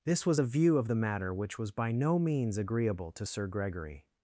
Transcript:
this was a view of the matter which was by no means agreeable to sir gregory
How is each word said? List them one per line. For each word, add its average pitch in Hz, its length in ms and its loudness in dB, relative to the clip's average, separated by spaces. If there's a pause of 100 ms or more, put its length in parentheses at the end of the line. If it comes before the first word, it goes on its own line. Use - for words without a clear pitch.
this 170 220 0
was 151 160 4
a 143 60 4
view 151 340 4
of 120 120 0
the 120 60 2
matter 104 380 0
which 101 240 -4
was 110 140 -4
by 117 200 -2
no 147 280 2
means 131 400 0
agreeable 104 540 0
to 107 120 -8
sir 101 240 -6
gregory 87 640 -6 (140)